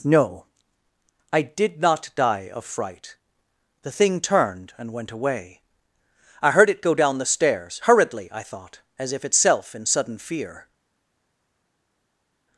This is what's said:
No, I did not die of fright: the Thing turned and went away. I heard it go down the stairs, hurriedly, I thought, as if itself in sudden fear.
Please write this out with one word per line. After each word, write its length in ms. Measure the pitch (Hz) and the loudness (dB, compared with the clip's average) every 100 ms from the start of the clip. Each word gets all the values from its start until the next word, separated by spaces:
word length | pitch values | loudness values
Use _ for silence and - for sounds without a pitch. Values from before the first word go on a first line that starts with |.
No, 420 | 143 156 113 85 _ _ _ _ _ _ _ _ _ | 6 4 4 -4 _ _ _ _ _ _ _ _ _
I 100 | 160 | -2
did 360 | 147 - 208 160 | -2 -2 -4 0
not 300 | 170 160 - | 0 0 -4
die 340 | - 120 101 95 | -2 0 0 -6
of 120 | 117 | -14
fright: 500 | - - 101 90 - - _ _ _ _ _ _ | -10 -8 -8 -10 -20 -20 _ _ _ _ _ _
the 80 | 143 | -14
Thing 280 | - 202 180 | 0 2 2
turned 540 | - 196 117 92 92 - | 2 2 2 -4 -18 -14
and 140 | 117 | -10
went 200 | 117 110 | -10 -10
away. 500 | 113 139 123 90 - _ _ _ _ _ _ _ _ | -6 -4 -4 -10 -20 _ _ _ _ _ _ _ _
I 100 | 147 | 2
heard 180 | 151 208 | 4 4
it 120 | 185 | 2
go 140 | 170 | -2
down 220 | 151 147 135 | 2 0 0
the 80 | |
stairs, 560 | 127 - 156 101 87 - | -4 0 0 0 -8 -4
hurriedly, 440 | - 233 175 113 92 | 4 4 4 -2 -12
I 120 | 107 | -12
thought, 360 | - 101 90 - _ - | -12 -16 -16 -20 _ -10
as 160 | 131 | -8
if 100 | 135 | -6
itself 520 | 139 - 190 120 - | 0 4 4 4 0
in 100 | 117 | -10
sudden 320 | 110 147 127 110 | -2 -2 -2 -8
fear. 500 | - 165 95 82 - _ _ _ _ _ _ _ _ _ _ _ _ _ _ _ _ _ _ | -10 -8 -8 -12 -20 _ _ _ _ _ _ _ _ _ _ _ _ _ _ _ _ _ _